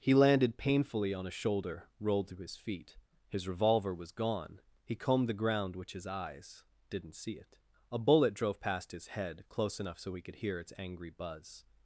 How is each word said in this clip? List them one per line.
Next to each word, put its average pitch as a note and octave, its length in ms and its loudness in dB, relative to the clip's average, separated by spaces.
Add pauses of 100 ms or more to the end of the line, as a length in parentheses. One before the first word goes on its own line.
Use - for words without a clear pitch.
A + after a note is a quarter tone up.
He C3+ 120 6
landed C3+ 420 8
painfully C3+ 560 0
on F#2 140 -6
a F2+ 40 -6
shoulder, F2+ 560 -2 (120)
rolled G2+ 300 2
to F#2 80 -10
his F2+ 200 -12
feet. - 400 -10 (320)
His F#2 180 -6
revolver G2+ 460 4
was E2+ 180 -10
gone; G2 480 -4 (240)
he A#2+ 120 -4
combed C3 340 2
the A2+ 60 -2
ground G#2 400 0
which F#2 180 -10
his F#2 140 -8
eyes, F2+ 560 -10 (260)
didn't E2+ 240 -8
see - 200 -8
it. - 260 -16 (320)
A A#2+ 80 -2
bullet C3+ 340 6
drove G#2 260 -2
past F#2 340 -4
his F2 160 -12
head F2+ 380 -6
close G#2+ 320 -2
enough F#2 200 -8
so F#2 160 -8
he F2+ 80 -10
could - 140 -14
hear G2 220 -4
its - 160 -14
angry F2+ 360 -10
buzz. E2 540 -12 (200)